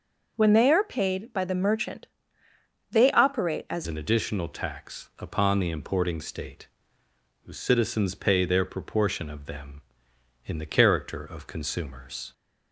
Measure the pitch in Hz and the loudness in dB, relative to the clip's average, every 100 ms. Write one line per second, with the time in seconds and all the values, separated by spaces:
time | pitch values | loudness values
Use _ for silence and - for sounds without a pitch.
0 | _ _ _ - 214 214 247 330 427 254 | _ _ _ 2 6 8 8 4 2 -2
1 | 190 185 202 190 180 185 196 220 - - | 0 -2 -4 -4 -2 0 0 0 -4 -8
2 | - _ _ _ _ _ _ _ _ - | -16 _ _ _ _ _ _ _ _ 4
3 | 262 - 269 277 175 156 - 175 151 78 | 6 6 2 2 -2 -4 -4 -6 -4 -6
4 | 76 113 - 101 82 - 80 73 - - | 0 0 0 -4 -4 -6 -8 -8 -14 -18
5 | - - 87 - 101 101 87 80 71 92 | -18 -14 -6 0 2 2 0 -4 -2 -2
6 | 87 82 - - 69 - - _ _ _ | 0 -4 -8 -10 -10 -12 -20 _ _ _
7 | _ _ _ _ - 85 - 120 110 110 | _ _ _ _ -16 -10 0 2 2 0
8 | 98 - - 92 90 92 90 95 82 107 | -2 0 0 2 2 0 0 -6 -4 0
9 | 101 - 78 73 71 69 69 69 _ _ | 0 -2 -8 -10 -10 -10 -12 -16 _ _
10 | _ _ _ _ - 80 78 - 113 85 | _ _ _ _ -8 -6 -2 4 6 4
11 | - 73 76 80 - 82 73 - 73 65 | -2 -10 -10 -12 -8 -8 -4 -4 -6 -10
12 | 64 - - _ _ _ _ | -14 -12 -14 _ _ _ _